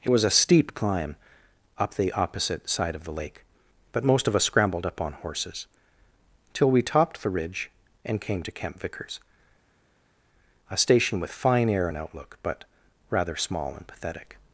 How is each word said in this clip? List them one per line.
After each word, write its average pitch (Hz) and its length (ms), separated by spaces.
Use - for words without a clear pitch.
It 127 80
was 120 140
a 101 80
steep - 440
climb 90 400
up - 180
the 95 180
opposite - 560
side 82 260
of 78 100
the 82 60
lake, 78 340
but 117 100
most 135 240
of 107 80
us 95 100
scrambled 95 400
up - 160
on 76 120
horses, - 540
till 135 180
we 123 120
topped - 400
the 110 60
ridge 87 420
and 110 160
came 92 220
to 92 80
Camp - 300
Vickers, - 380
a 95 60
station 113 440
with 82 100
fine 123 400
air 92 180
and 80 100
outlook 78 460
but - 220
rather 87 260
small 71 400
and - 100
pathetic. - 540